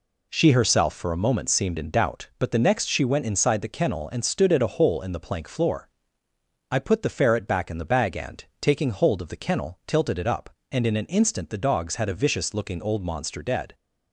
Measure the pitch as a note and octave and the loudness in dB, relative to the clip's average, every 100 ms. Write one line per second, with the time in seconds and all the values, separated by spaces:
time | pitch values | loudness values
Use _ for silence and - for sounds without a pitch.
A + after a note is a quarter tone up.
0 | _ _ _ - D#3+ B2+ A2 - D#2 - | _ _ _ 4 6 6 4 4 2 -2
1 | F2+ E2+ G#2+ A2+ C2 - F#2+ E2 D#2 A#2 | -4 0 0 0 -2 -2 -2 -4 -2 0
2 | F2+ - - _ B2+ A2+ C#3+ G#3+ - - | 0 -2 -18 _ -2 2 2 2 -2 0
3 | B2+ C#3+ B2 G2 C3 A2 A2+ - E3 D#2 | 0 0 0 0 2 0 -2 -2 -2 -2
4 | D2+ B2 - - F#3+ D#3+ A#2+ - D3+ D#2 | -6 -6 -6 0 4 4 2 2 2 2
5 | F#2 F2 - F2+ D2+ - E3 D2 - _ | -4 -8 -6 -6 -6 -2 -2 -2 -10 _
6 | _ _ _ _ _ _ _ C3 - A3 | _ _ _ _ _ _ _ -4 0 0
7 | C3 - C3 A2+ G2 G2 - E2 D#2+ B2+ | 0 2 4 4 2 -2 -2 -8 0 2
8 | G#2 E2 B1 - - _ - C#3+ C#3 G2+ | 2 -2 -10 -14 -20 _ 0 2 0 2
9 | E3 F#2 E2+ - - E3+ D2+ - - D#3 | 2 2 -6 -8 -4 -4 -4 -12 -2 0
10 | C#3 F2 F#2 A2 - _ _ C3 A#2 G#2+ | 0 -2 -2 -4 -6 _ _ 0 0 0
11 | G2+ F#3+ A3 - D#2+ G#2 C3+ G#2 E2 - | 0 2 2 0 -6 -4 0 0 -2 -4
12 | G#2 F2+ C#3 F#2+ - G#2 - F2 G#2 G#2+ | -4 0 0 0 -4 -4 -4 -4 -2 -2
13 | F2+ D#2+ D#2 D#2 D2+ A#2 C2+ - _ _ | -2 -6 -8 -8 -4 -4 -6 -18 _ _
14 | _ | _